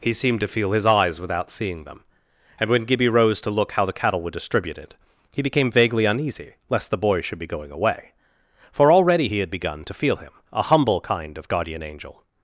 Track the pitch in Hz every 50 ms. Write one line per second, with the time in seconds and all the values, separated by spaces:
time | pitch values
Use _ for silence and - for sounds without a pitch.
0 | - 117 113 - - 127 117 110 107 98 - 113 104 95 104 110 101 110 110 101
1 | 95 87 80 82 90 87 87 87 90 - - - 110 95 87 80 76 71 - -
2 | _ _ _ _ _ _ _ _ _ _ _ - 113 107 120 120 117 113 131 120
3 | 123 120 110 120 113 110 107 - - 110 107 107 101 - - - 101 95 92 -
4 | - 110 95 87 85 85 - 82 - - - 113 87 80 73 78 78 _ - _
5 | _ _ _ _ _ _ _ - 135 139 - 143 135 123 110 123 117 117 117 113
6 | 110 104 104 123 156 147 - - 76 - _ _ _ _ 127 107 - - - 95
7 | 98 104 95 87 - - - 85 85 80 87 76 76 71 71 78 101 110 92 -
8 | - - _ _ _ _ _ _ _ _ _ _ _ _ _ - 143 147 165 190
9 | 180 175 175 175 147 104 104 101 98 82 92 90 - 80 73 78 78 - - -
10 | 151 139 104 - - - _ _ _ _ - 110 104 - 156 156 143 110 98 82
11 | - - 104 87 78 78 76 92 85 _ 98 87 85 82 80 80 78 78 76 73
12 | - 71 - _ _ _ _ _